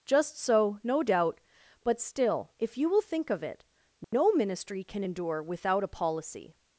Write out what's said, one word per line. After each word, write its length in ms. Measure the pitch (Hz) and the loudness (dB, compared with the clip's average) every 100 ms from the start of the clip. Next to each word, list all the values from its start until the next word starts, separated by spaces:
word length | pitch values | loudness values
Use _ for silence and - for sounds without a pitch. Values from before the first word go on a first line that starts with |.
"Just 320 | - 277 302 | 4 2 2
so; 440 | - - 220 208 208 | -4 2 4 4 0
no 220 | 226 277 | -2 0
doubt. 360 | 240 180 170 - _ _ _ _ | 2 4 2 -2 _ _ _ _
But 180 | 240 233 | -2 -2
still, 520 | - - 240 151 98 _ | -4 0 2 2 -4 _
if 180 | 220 | -6
you 140 | 247 320 | -2 2
will 140 | 403 | 2
think 260 | - 320 311 | 0 -4 -2
of 140 | 185 | -4
it, 220 | 147 - _ _ _ _ | -4 -10 _ _ _ _
no 300 | - 233 381 | -4 2 4
ministry 520 | 381 202 180 - 196 | 4 0 -2 -8 -10
can 200 | 185 208 | -8 -6
endure 400 | 185 180 170 156 | -6 -4 -4 -4
without 420 | 156 175 196 196 | -6 -6 0 0
a 80 | 196 | 0
policy. 640 | - 165 160 156 101 76 _ _ | -2 -2 -2 -8 -16 -18 _ _